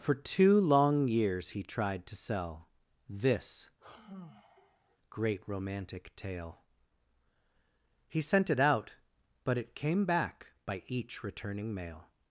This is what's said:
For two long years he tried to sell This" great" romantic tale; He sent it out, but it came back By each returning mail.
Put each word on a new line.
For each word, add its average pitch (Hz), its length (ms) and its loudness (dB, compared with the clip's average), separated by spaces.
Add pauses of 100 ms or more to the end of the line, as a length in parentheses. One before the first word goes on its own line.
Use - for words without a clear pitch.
For 143 140 2
two 196 440 6
long 143 500 4
years 101 400 2
he 104 120 -6
tried 98 460 -4
to - 80 -12
sell 85 540 -6 (380)
This" 104 640 -2 (1400)
great" 110 360 -2
romantic 98 720 -8
tale; 87 460 -10 (1500)
He 160 120 -2
sent 190 300 2
it 131 80 2
out, 131 380 2 (480)
but 123 120 2
it 120 200 -6
came 170 280 0
back 170 440 -2 (180)
By 98 220 -6
each 123 340 -6
returning 104 540 -6
mail. 85 340 -12 (200)